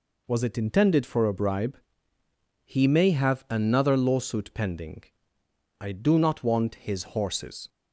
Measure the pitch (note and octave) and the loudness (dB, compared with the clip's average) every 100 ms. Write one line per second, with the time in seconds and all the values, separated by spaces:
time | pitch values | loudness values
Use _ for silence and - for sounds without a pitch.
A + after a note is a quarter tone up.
0 | _ _ - A#2+ A#2+ A#2+ G#2+ G3 G3+ D#3+ | _ _ -6 -2 -2 -2 0 2 4 2
1 | - A#2+ A2 F#2+ G2+ G2 A#2+ - _ _ | 0 0 0 0 -2 0 -4 -6 _ _
2 | _ _ _ _ _ _ _ C3+ C3+ D3+ | _ _ _ _ _ _ _ 0 4 4
3 | F#3+ D3 C3+ C3 _ A2+ G#2+ B2 C#3 C3 | 4 2 0 -2 _ -2 2 2 2 2
4 | B2+ C3 - A2 - - G#2 E2+ D#2+ E2+ | 2 0 -2 -6 -6 -6 -6 -6 -10 -14
5 | _ _ _ _ _ _ _ _ G2+ F#2+ | _ _ _ _ _ _ _ _ -10 -2
6 | C3 D#3+ D#3+ D3+ A#2 A2+ A2+ - - F#2+ | 2 2 2 0 -2 0 -2 -4 -6 -6
7 | - A2+ G2 - - - - _ _ | -4 -4 -4 -6 -10 -16 -20 _ _